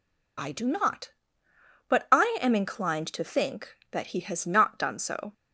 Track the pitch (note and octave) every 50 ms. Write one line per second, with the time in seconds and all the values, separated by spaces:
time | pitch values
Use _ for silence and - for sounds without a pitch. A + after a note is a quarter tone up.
0 | _ _ _ _ _ _ _ - C#3+ C#3+ D3 - A3 B3 D#4 G4+ F#4+ - - -
1 | - - _ _ _ _ _ _ _ _ _ _ _ _ _ _ _ _ B3+ A3+
2 | - _ C4 D4 F#4+ A#4+ A4+ - - B3+ A#3 G#3 G3 - - - F#3+ E3+ D#3 D#3
3 | D#3+ - - - A#3+ - - C#4 G3+ - - G3+ - - - _ _ _ - E3+
4 | - - - F3+ - - E3+ - - F3 F3 G#3+ G#3+ - - _ D3+ C3+ A2+ -
5 | - - - - - G#3 _ _ _ _